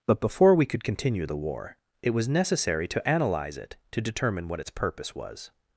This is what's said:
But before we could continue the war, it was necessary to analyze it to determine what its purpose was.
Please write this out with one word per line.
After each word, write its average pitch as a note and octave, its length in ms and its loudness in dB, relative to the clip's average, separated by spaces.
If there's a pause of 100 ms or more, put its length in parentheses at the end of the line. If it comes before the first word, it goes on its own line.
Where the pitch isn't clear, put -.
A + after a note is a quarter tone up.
But A2+ 140 4
before F#3 340 6
we D#3 100 4
could - 180 -4
continue G#2 440 -2
the D2 100 -4
war, C#2+ 400 -6 (260)
it B2 80 0
was A2+ 180 0
necessary C3+ 600 0
to - 200 -2
analyze E2+ 500 0
it - 180 -14 (160)
to - 80 -4
determine A2 480 -2
what E2+ 120 -4
its - 120 -10
purpose - 440 -6
was. A1 360 -12 (260)